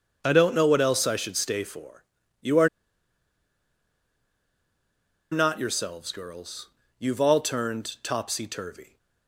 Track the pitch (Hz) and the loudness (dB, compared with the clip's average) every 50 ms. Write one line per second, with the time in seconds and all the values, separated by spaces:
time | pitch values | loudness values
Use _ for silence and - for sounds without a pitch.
0 | _ _ _ _ - 139 143 165 170 180 - 165 160 151 151 135 135 131 131 123 | _ _ _ _ -2 4 6 6 6 6 4 4 6 6 6 6 4 2 2 0
1 | - 127 113 107 - 110 92 - - - 107 101 98 - - 85 76 64 60 - | 0 -2 -2 -4 -6 -6 -6 -6 -4 -4 -4 -4 -4 -6 -10 -16 -16 -16 -20 -20
2 | _ _ _ _ _ _ _ _ _ 123 143 165 160 160 _ _ _ _ _ _ | _ _ _ _ _ _ _ _ _ 0 4 4 4 4 _ _ _ _ _ _
3 | _ _ _ _ _ _ _ _ _ _ _ _ _ _ _ _ _ _ _ _ | _ _ _ _ _ _ _ _ _ _ _ _ _ _ _ _ _ _ _ _
4 | _ _ _ _ _ _ _ _ _ _ _ _ _ _ _ _ _ _ _ _ | _ _ _ _ _ _ _ _ _ _ _ _ _ _ _ _ _ _ _ _
5 | _ _ _ _ _ _ 156 160 160 156 156 - 127 110 - - 110 90 85 85 | _ _ _ _ _ _ 0 2 2 0 0 -2 -6 -4 -4 -4 -4 -6 -10 -12
6 | 82 - - 101 92 90 85 87 87 - - - - _ _ _ _ _ _ _ | -14 -12 -12 -12 -12 -12 -14 -14 -14 -14 -14 -16 -16 _ _ _ _ _ _ _
7 | 117 131 123 120 139 143 151 156 151 - 135 120 117 117 113 113 110 - - _ | -4 -4 0 2 4 6 6 4 4 -2 -4 -2 -4 -4 -4 -6 -8 -10 -12 _
8 | - - 127 117 107 - - - 113 95 - - 95 87 80 - - - _ _ | -6 -4 -4 -4 -4 -6 -8 -8 -8 -8 -10 -10 -10 -10 -14 -16 -20 -20 _ _
9 | _ _ _ _ _ | _ _ _ _ _